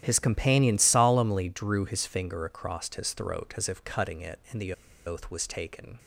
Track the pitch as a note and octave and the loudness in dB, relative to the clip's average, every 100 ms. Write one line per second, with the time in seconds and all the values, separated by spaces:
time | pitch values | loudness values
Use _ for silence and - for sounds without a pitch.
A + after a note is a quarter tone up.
0 | - - C3 G#2+ C3+ C3+ C3 G2+ - B2 | 2 2 2 2 4 6 6 6 6 8
1 | A#2+ B2 A2+ G2 F2+ F#2 G#2 G2+ F#2+ - | 6 6 4 2 -2 -4 0 0 0 -4
2 | - F#2+ F2+ F2 E2 - F#2 E2+ - - | -4 -4 -4 -6 -8 -6 -8 -6 -8 -6
3 | - - F#2+ - - - G2+ F#2+ - - | -6 -6 -4 -6 -6 -6 -4 -6 -6 -4
4 | F#2 E2 E2 - - A2 F#2+ F2+ - - | -4 -4 -10 -12 -10 -6 -6 -8 -12 -14
5 | E2+ E2 - F2+ - - E2 - - A#2+ | -10 -8 -8 -8 -6 -6 -8 -12 -16 -18